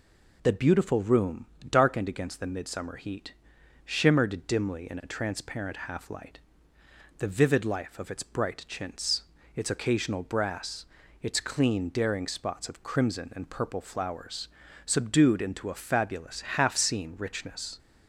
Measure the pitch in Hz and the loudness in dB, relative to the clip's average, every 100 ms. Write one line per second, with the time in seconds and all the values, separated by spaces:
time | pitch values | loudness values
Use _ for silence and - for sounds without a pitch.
0 | _ _ _ _ - 98 135 190 - 117 | _ _ _ _ 0 4 6 6 4 0
1 | 101 120 92 82 - - 113 131 131 123 | 6 4 4 -4 -14 -18 2 6 6 4
2 | 98 90 87 - 95 92 87 95 87 82 | -4 -4 -8 -6 -6 -6 -6 -8 -8 -10
3 | 101 98 - - _ _ - _ - - | -8 -10 -12 -20 _ _ -20 _ -8 4
4 | 156 147 113 95 - 113 101 85 90 90 | 6 6 4 0 -2 0 0 -4 -8 -12
5 | 90 - 110 98 - 117 98 - - 90 | -10 -4 -4 -4 -8 -8 -6 -8 -10 -10
6 | - - - - _ _ _ _ _ - | -10 -14 -14 -20 _ _ _ _ _ -20
7 | - - 107 95 143 135 110 98 85 - | -20 -8 -6 4 4 6 2 -4 -6 -12
8 | 95 98 - - 101 - - - 92 - | -10 -10 -6 -2 -2 -2 -14 -10 -10 -6
9 | - - - _ - - 110 104 - 117 | -2 -2 -4 _ -10 -6 -4 -2 0 0
10 | - 95 87 113 104 85 - - - - | 0 -4 -2 0 0 -4 -10 -12 -16 -20
11 | - - - - - - 131 104 90 117 | -20 -10 -4 -4 -4 2 2 4 0 0
12 | 113 101 92 - 101 - - - - - | 0 0 -4 -6 -6 -6 -12 -12 -2 2
13 | 123 90 85 92 87 - 117 95 - 98 | 2 0 -8 -10 -10 -6 -4 -4 -6 -6
14 | 92 85 - - - - - - - 143 | -4 -6 -10 -12 -12 -18 -20 -18 0 0
15 | 117 147 143 104 95 92 104 87 - 120 | 4 6 6 6 -2 -4 -8 -8 0 0
16 | 104 92 80 - - - 135 - - 110 | 0 -4 -10 -12 -6 0 2 2 0 -2
17 | 82 92 98 - 95 - - - _ _ | -6 -8 -8 -8 -10 -10 -12 -12 _ _